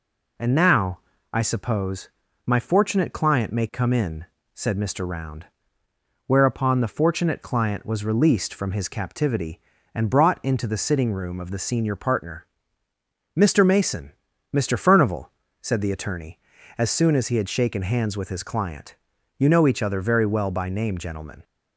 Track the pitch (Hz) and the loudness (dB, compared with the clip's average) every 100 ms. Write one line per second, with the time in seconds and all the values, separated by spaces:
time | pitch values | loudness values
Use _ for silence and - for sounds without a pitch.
0 | _ _ _ _ 120 139 180 131 95 90 | _ _ _ _ 0 4 4 4 0 -6
1 | _ _ _ 113 120 107 - 107 95 95 | _ _ _ -4 -2 -4 -2 -2 -2 -6
2 | - _ _ _ - 123 - 196 214 196 | -10 _ _ _ -2 -2 2 2 2 0
3 | - - 156 139 95 113 113 - 123 123 | -2 0 0 2 0 -2 -4 -2 0 0
4 | 92 78 78 _ _ - 120 98 101 - | 0 -6 -12 _ _ -6 -4 -2 -4 -4
5 | 90 85 80 76 - _ _ _ _ _ | -6 -6 -8 -14 -16 _ _ _ _ _
6 | _ _ - 131 135 - 131 127 117 - | _ _ 0 4 4 2 0 2 0 0
7 | 160 165 170 - - 123 110 104 - 107 | 0 2 -2 -2 -4 -2 0 -2 -4 -4
8 | 107 110 160 104 - - 98 101 92 - | -2 2 2 2 -2 -6 -4 -4 -6 -6
9 | 92 - 151 113 82 80 _ _ _ - | -8 -4 -2 -2 -4 -10 _ _ _ -4
10 | 110 131 165 - 135 131 110 107 - 143 | 0 4 4 2 -2 -2 -2 -4 0 0
11 | 120 95 90 90 90 95 - 120 110 101 | 0 -2 -4 -6 -6 -8 -4 -2 -2 -2
12 | - 127 82 80 _ _ _ _ _ _ | -2 -2 -4 -14 _ _ _ _ _ _
13 | _ _ _ - 202 - 185 196 190 82 | _ _ _ 2 4 6 4 4 0 -6
14 | 71 _ _ _ _ 143 131 120 - 190 | -10 _ _ _ _ -2 0 0 6 6
15 | 123 78 65 _ _ _ - 113 101 95 | 6 0 -10 _ _ _ -4 -2 0 -2
16 | - 90 80 - _ _ - - 117 - | -4 -8 -10 -18 _ _ -18 -4 -2 2
17 | 165 143 117 120 98 - 120 101 92 120 | 4 2 2 0 0 0 0 0 -2 0
18 | 110 98 92 87 - 113 92 76 - - | 0 -2 -6 -6 -4 -4 -4 -8 -16 -20
19 | _ _ _ _ 139 170 151 120 104 98 | _ _ _ _ 4 6 4 2 -2 -2
20 | 95 117 107 107 98 92 92 98 113 90 | 0 2 2 0 -2 -2 -4 -4 -4 -4
21 | 87 80 76 - - _ _ | -6 -10 -12 -16 -20 _ _